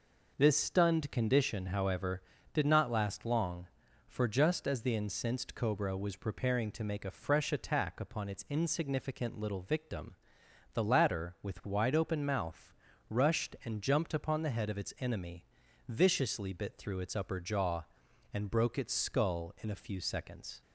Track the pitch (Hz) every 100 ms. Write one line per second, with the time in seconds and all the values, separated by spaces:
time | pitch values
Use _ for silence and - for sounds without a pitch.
0 | _ _ _ - 147 147 - - 170 165
1 | 143 - 110 135 - 104 92 98 95 92
2 | 92 95 - - - - 143 156 127 113
3 | 104 - 117 117 92 87 87 _ _ _
4 | - - 120 113 156 180 - 131 123 110
5 | 104 - 117 123 - - 117 104 98 95
6 | 101 - 113 - 127 123 107 - 107 104
7 | 95 - - 147 - 143 - 143 87 -
8 | 104 110 101 98 - 147 165 - 143 135
9 | - - 120 98 104 95 92 156 _ 82
10 | 82 95 _ _ - - - - 107 135
11 | 165 85 87 - 101 - 101 101 117 151
12 | 160 151 143 135 82 - - _ - _
13 | _ 110 147 165 - - 123 107 127 147
14 | 165 147 - 156 160 117 107 101 98 -
15 | 127 110 87 85 _ _ _ _ - 113
16 | 185 - 131 - 98 90 101 - - 92
17 | 92 104 95 95 87 104 92 85 - _
18 | _ _ _ 104 104 117 117 - 123 -
19 | - 139 101 85 85 - 107 101 - 95
20 | - 87 - 85 - - _